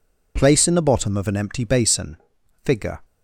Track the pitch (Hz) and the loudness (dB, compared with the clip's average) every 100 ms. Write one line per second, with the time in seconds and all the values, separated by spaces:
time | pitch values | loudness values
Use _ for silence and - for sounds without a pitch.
0 | _ _ _ - 135 147 - 175 147 120 | _ _ _ 2 4 4 2 2 2 0
1 | 110 101 98 101 104 - 113 127 107 - | 0 -2 -2 -4 -4 -6 -2 0 0 -2
2 | 87 - _ _ _ _ - 120 87 82 | -6 -16 _ _ _ _ -4 -2 -4 -10
3 | - _ | -16 _